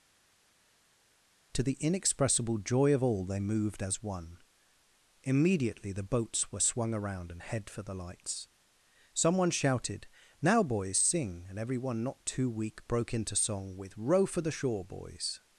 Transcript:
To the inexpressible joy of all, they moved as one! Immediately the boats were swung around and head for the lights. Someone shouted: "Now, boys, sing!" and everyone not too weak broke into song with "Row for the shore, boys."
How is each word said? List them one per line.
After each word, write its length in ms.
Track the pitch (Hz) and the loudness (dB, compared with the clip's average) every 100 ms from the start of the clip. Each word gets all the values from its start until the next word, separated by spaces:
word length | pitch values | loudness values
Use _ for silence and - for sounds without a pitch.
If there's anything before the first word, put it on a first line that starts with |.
| _ _ _ _ _ _ _ _ _ _ _ _ _ _ _ | _ _ _ _ _ _ _ _ _ _ _ _ _ _ _
To 100 | - | 0
the 140 | 135 127 | 0 0
inexpressible 760 | 151 185 - - 135 - 113 110 | 0 0 0 2 2 2 2 -2
joy 360 | 95 123 143 | 2 4 6
of 80 | 139 | 4
all, 220 | 127 101 | 4 2
they 140 | 92 98 | 0 -2
moved 440 | 101 110 107 - | 0 2 0 -2
as 200 | 98 - | -4 -4
one! 380 | 107 92 85 87 - _ _ _ _ _ _ _ | -6 -8 -10 -18 -20 _ _ _ _ _ _ _
Immediately 720 | 135 135 170 185 117 - 101 | 0 4 4 4 0 -4 -8
the 100 | 98 | -6
boats 480 | 98 127 110 - - | 0 0 0 -4 -4
were 100 | 101 | 0
swung 340 | - 123 113 | 0 0 -2
around 360 | 110 101 92 87 | -2 -4 -6 -8
and 120 | 87 | -12
head 280 | - 117 104 | -6 -6 -6
for 120 | - | -12
the 120 | 101 | -8
lights. 540 | 95 90 92 - - - _ _ _ _ _ _ | -10 -10 -12 -10 -10 -12 _ _ _ _ _ _
Someone 360 | - 165 185 180 | 2 4 6 4
shouted: 580 | - 139 127 - 98 - - - _ | 4 2 2 -2 -8 -12 -20 -20 _
"Now, 220 | 156 233 | 4 6
boys, 340 | 170 110 95 95 | 4 0 0 2
sing!" 480 | - 170 110 87 92 | 2 2 -2 -6 -8
and 100 | 98 | -6
everyone 440 | 113 127 127 117 | -4 -2 -2 -2
not 220 | 120 - - | -2 -4 -6
too 240 | - 127 | -2 0
weak 380 | 110 110 - - | 0 -4 -6 -2
broke 260 | 120 113 | 0 0
into 220 | 117 104 104 | -2 -2 -2
song 400 | - 98 98 92 | 0 -2 -6 -10
with 220 | 95 - | -12 -6
"Row 280 | 113 185 196 | 2 4 4
for 160 | 180 | 0
the 100 | 160 | -2
shore, 340 | - 135 104 90 | -2 -2 -2 -6
boys." 560 | 92 87 85 - - _ | -12 -12 -10 -10 -10 _